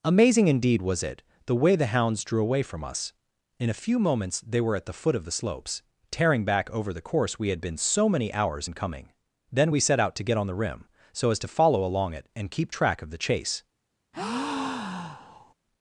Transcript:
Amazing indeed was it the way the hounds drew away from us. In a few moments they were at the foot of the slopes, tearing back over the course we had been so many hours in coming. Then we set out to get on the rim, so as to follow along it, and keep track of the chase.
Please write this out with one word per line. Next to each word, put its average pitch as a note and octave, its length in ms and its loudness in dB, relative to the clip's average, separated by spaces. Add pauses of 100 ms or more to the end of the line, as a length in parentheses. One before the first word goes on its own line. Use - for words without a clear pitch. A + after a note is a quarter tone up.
Amazing G#3 440 6
indeed B2 340 4
was F#2 220 0
it C#2 180 -8 (240)
the B2+ 100 2
way D#3+ 200 6
the D3+ 120 0
hounds A2+ 360 0
drew A2+ 180 0
away B2+ 220 0
from D#2 200 -8
us. - 300 -8 (460)
In A#2+ 100 0
a - 140 -4
few A#3+ 160 0
moments B2 440 0
they A2+ 160 -2
were A2+ 160 2
at F#2 120 -6
the - 100 -10
foot D#3 180 0
of F2+ 100 -4
the E2 60 -8
slopes, - 520 -6 (260)
tearing D3+ 340 2
back G2 280 0
over G#2 200 -2
the E2 160 -8
course C3 300 0
we G#2+ 120 0
had F2 120 -2
been E2+ 160 -6
so G#3+ 320 2
many C3 240 0
hours D#2+ 340 -2
in - 100 -10
coming. D#2 340 -8 (420)
Then D3+ 220 2
we D3 100 2
set C3 200 2
out G2 160 2
to G#2+ 60 -8
get A2 140 0
on G2+ 100 0
the F#2+ 140 -4
rim, D2+ 260 -6 (280)
so A#2+ 160 0
as A2 80 0
to - 100 -10
follow D3 340 4
along F#2 300 -2
it, D2 240 -12
and G2+ 140 -8
keep - 200 -4
track G2+ 340 -2
of D#2 80 -12
the E2 60 -12
chase. - 460 -4 (2250)